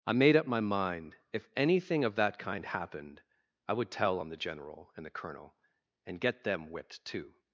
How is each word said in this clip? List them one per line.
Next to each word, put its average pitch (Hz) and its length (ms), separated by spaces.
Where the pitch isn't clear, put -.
I 104 80
made 139 220
up 156 120
my 120 120
mind 92 560
if - 240
anything 160 480
of 107 120
that 104 240
kind 98 260
happened 73 560
I 101 60
would 113 180
tell 92 280
on 80 120
the 80 60
general 76 600
and 80 100
the 78 40
colonel, 73 440
and 90 140
get 123 240
them 82 280
whipped, - 320
too. 76 320